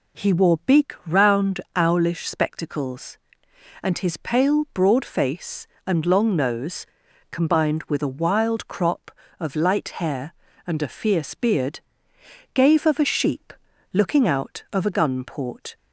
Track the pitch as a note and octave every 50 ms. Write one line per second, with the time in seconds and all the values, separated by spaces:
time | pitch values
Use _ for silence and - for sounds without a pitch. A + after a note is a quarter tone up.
0 | _ _ _ - - G3+ F#3 E3 F#3+ F3 E3+ D#3+ _ - C4+ D4 C#4+ - - -
1 | _ E3+ D#3 F#3+ G#3 G#3 G3+ G3+ G3 G3 F#3 - - _ _ F#3 E3+ E3 F3 F3+
2 | E3+ E3+ F3 - - - - - - - - - E3+ - - D#3 C#3 C3 B2+ B2
3 | - - - _ _ _ _ _ _ _ _ _ - - - - - F#3+ F3 -
4 | - F3 - - _ - A#3 B3 C4+ C#4+ D4 D4+ D4+ _ _ F#3+ F#3 F#3+ A3+ C4
5 | - - - - C#3+ B2+ D3+ - - - - - - _ _ _ _ - F3 E3
6 | D3+ E3+ F3+ G3 A3 A3+ G3 D#3 C#3 B2 A#2+ A#2 B2 E3+ - - - _ _ _
7 | _ _ _ _ _ _ - - E3+ D3+ E3+ D#3+ D#3 D3+ D#3 D#3 - _ D3+ C#3
8 | D3+ C3+ C3 C#3+ E3 E3+ G3 A3 A3 A3+ A3+ G#3+ - - - - F3+ E3+ - -
9 | _ - _ _ - _ _ _ E3 D3 - D#3 D#3+ F3+ G3+ G#3 - - - -
10 | F3 D#3+ C#3+ B2+ C3+ D#3+ _ _ _ _ _ _ _ - E3 D3 D#3 B2+ - -
11 | - A3 G3+ E3+ D3 - - _ - A#3+ G#3 C#3+ B2+ C#3 - - _ _ _ _
12 | _ _ _ _ - - - - _ _ _ - B3+ D4 D#4 D4+ - D#4+ D4 -
13 | D4 - - - - F3+ B2 - _ _ - _ _ _ _ _ _ _ - F#3
14 | G#3 - - D4 B3+ F3+ C#3 C3+ C#3 - _ - - _ - G3 F3 F3 F3 G#3+
15 | E3 C3+ C3 B2+ B2+ - - - C3 B2 B2 - _ - - _ _ _